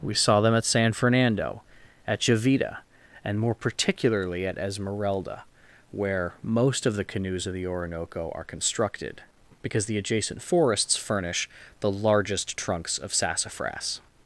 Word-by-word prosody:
We 105 - -5
saw 105 -1 +6
them 115 +1 +5
at 115 -1 +2
San 115 -1 +5
Fernando, 125 -1 +2 0.5
at - - +1
Javita, 130 +4 +3 0.5
and 105 +1 -2
more 115 0 +1
particularly 110 - 0
at 95 - -4
Esmeralda, 100 -1 -4 0.5
where 95 -3 -2
most 125 +4 +1
of 115 - +2
the 100 - -1
canoes 95 -2 -5
of 95 - -4
the 90 0 -6
Orinoco 85 -2 -6
are - - -10
constructed, - - -2 0.4
because 110 -3 -1
the 110 -2 -2
adjacent 110 +3 -2
forests 160 - +4
furnish 90 -5 -1 0.3
the 105 - +1
largest 105 0 +1
trunks - - -2
of - - -7
sassafras. - - -1
105 Hz, 140 wpm, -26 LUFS, 95-115 Hz, 0.5 s, saw